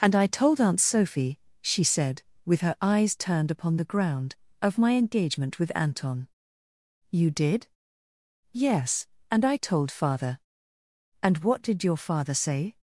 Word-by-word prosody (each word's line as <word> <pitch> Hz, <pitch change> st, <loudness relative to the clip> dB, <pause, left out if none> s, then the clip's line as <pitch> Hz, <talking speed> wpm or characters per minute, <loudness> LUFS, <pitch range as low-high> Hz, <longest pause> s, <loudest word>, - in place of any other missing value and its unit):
"And 205 Hz, -1 st, +5 dB
I 200 Hz, 0 st, +6 dB
told 275 Hz, -, +3 dB
aunt 190 Hz, -7 st, +4 dB
Sophie," 150 Hz, -, +2 dB, 0.2 s
she 185 Hz, -, +1 dB
said, 145 Hz, -4 st, +1 dB, 0.2 s
with 175 Hz, -2 st, +2 dB
her 170 Hz, -2 st, 0 dB
eyes 210 Hz, 0 st, +3 dB
turned 165 Hz, -3 st, -1 dB
upon 165 Hz, 0 st, -1 dB
the 170 Hz, -1 st, -4 dB
ground, 145 Hz, -10 st, -2 dB, 0.3 s
"of 200 Hz, +1 st, 0 dB
my 235 Hz, +1 st, +5 dB
engagement 185 Hz, -, 0 dB
with 170 Hz, -, -2 dB
Anton." 130 Hz, -4 st, -3 dB, 0.8 s
"You 170 Hz, -4 st, +2 dB
did?" 155 Hz, -, 0 dB, 0.9 s
"Yes; 240 Hz, -, 0 dB, 0.2 s
and 225 Hz, +2 st, +2 dB
I 275 Hz, +2 st, +3 dB
told 155 Hz, -, -1 dB
father." 130 Hz, -3 st, -3 dB, 0.8 s
"And 185 Hz, -4 st, +3 dB
what 235 Hz, +9 st, 0 dB
did 215 Hz, -6 st, -2 dB
your 175 Hz, -3 st, +1 dB
father 150 Hz, -4 st, -3 dB
say?" 150 Hz, +9 st, -1 dB
170 Hz, 150 wpm, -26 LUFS, 145-210 Hz, 0.9 s, I